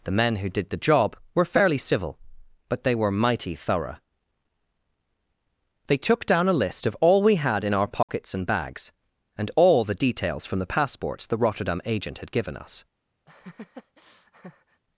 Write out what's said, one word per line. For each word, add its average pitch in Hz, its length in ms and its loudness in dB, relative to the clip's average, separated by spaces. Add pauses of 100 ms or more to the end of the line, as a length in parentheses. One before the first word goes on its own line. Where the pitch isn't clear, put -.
The 95 80 -4
men 113 260 0
who 95 120 -4
did 90 220 -4
the 92 60 -4
job 127 380 2 (200)
were 175 100 4
fairly 170 320 2
civil, 92 400 -2 (520)
but - 140 -4
they 123 120 2
were 107 160 0
mighty 107 420 0
thorough. 78 440 -2 (1900)
They 143 100 2
took - 280 0
down 180 240 2
a 175 100 2
list 98 280 0
of 107 140 -2
all 185 200 6
we 214 140 4
had 127 280 0
in 104 100 0
our 101 140 2
pockets - 460 -4
and 92 140 -4
bags, 76 440 -4 (460)
and 107 180 -4
all 156 280 6
the 101 120 -2
details 95 500 -2
from 98 140 -4
the 92 80 -4
passports - 600 -4
the 117 100 -2
Rotterdam 98 480 0
agent 104 340 -4
had - 120 -12
given 98 240 -4
us. - 300 -10 (2250)